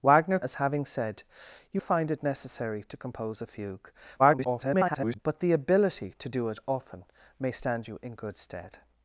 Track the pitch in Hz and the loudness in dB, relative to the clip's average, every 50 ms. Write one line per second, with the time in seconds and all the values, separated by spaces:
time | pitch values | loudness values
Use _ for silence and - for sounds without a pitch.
0 | - 135 143 156 165 185 190 185 - 127 - - 143 139 143 147 139 - - 135 | 8 8 8 8 6 4 0 0 0 -4 -4 -2 -2 0 0 -2 -4 -4 -4 -4
1 | 117 110 104 - - _ - - - - - - _ _ - 190 - - 185 165 | -4 -4 -6 -10 -16 _ -20 -20 -20 -20 -20 -20 _ _ -8 -8 -2 0 0 0
2 | 160 151 156 - - 143 135 - - 131 - - 123 113 107 104 107 _ - - | 2 0 -2 -2 -2 -2 -2 -2 -4 -6 -6 -6 -4 -4 -6 -6 -8 _ -14 -12
3 | - 123 117 - 117 110 110 - 113 - - - 104 98 95 95 - - _ - | -10 -12 -8 -6 -8 -8 -6 -8 -10 -12 -10 -10 -8 -8 -10 -12 -16 -20 _ -20
4 | - - - _ 131 143 156 127 131 127 123 117 - 135 143 185 185 175 151 143 | -20 -20 2 _ 6 6 6 6 2 -2 -2 -2 -2 0 2 2 2 2 0 0
5 | 135 113 120 104 _ 156 147 _ 180 175 165 151 131 - 185 196 208 185 - - | 0 -2 -2 0 _ -2 -2 _ 2 2 2 2 4 4 4 4 4 4 0 -2
6 | 107 92 - _ - 127 120 127 117 113 107 - _ - 135 131 - - - 90 | -6 -10 -12 _ -10 -4 -4 -2 -2 -2 -4 -6 _ -4 -4 -4 -6 -12 -18 -18
7 | 87 _ _ _ - - _ _ 131 131 120 - - 127 117 117 113 117 107 - | -18 _ _ _ -20 -20 _ _ -4 -4 -4 -2 -2 -2 -2 -2 -4 -8 -12 -10
8 | - 123 113 - - 104 98 - - - - 90 87 98 - - _ _ _ _ | -12 -12 -12 -8 -10 -8 -8 -8 -10 -10 -10 -14 -14 -14 -20 -20 _ _ _ _